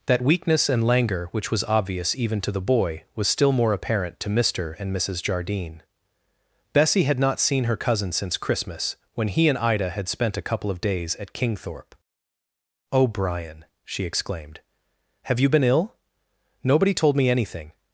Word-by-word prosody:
That 125 -1 +3
weakness 160 +3 +3
and 120 -4 +2
languor 115 -8 +2
which 110 -2 -3
was 110 -4 0
obvious 95 -5 0
even 110 -4 -2
to 100 - -2
the 100 - -3
boy, 90 -7 0
was 105 -2 0
still 140 -1 +4
more 120 -4 +2
apparent 95 -4 -3
to 105 - -4
Mister 105 -7 +1
and 95 -1 -5
Missus 95 -1 -2
Jardine. 90 -3 -4 0.9
Bessie 155 +6 +5
had 140 -1 +1
not 135 0 +1
seen 135 -3 +3
her 115 -1 0
cousin 105 -7 -1
since 95 -1 -1
Christmas, - - -3 0.2
when 110 -2 -1
he 165 - +3
and 135 -4 +2
Ida 110 -6 0
had 95 0 -6
spent 115 -1 -1
a - - -4
couple 105 -3 -3
of 90 -2 -5
days 90 -4 -2
at 100 -2 -12
Kingthorpe. 115 -6 -5 1.0
'Oh, 130 -1 +5
Brian,' 85 -7 -5 0.2
she - - -5
exclaimed, 75 -2 -5 0.6
'have 125 -1 -1
you 140 +1 +4
been 150 -2 +4
ill? 160 - +2 0.7
Nobody 155 +9 +4
told 150 -4 +3
me 135 -2 +4
anything.' 100 -11 -2
110 Hz, 175 wpm, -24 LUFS, 95-130 Hz, 1.0 s, Bessie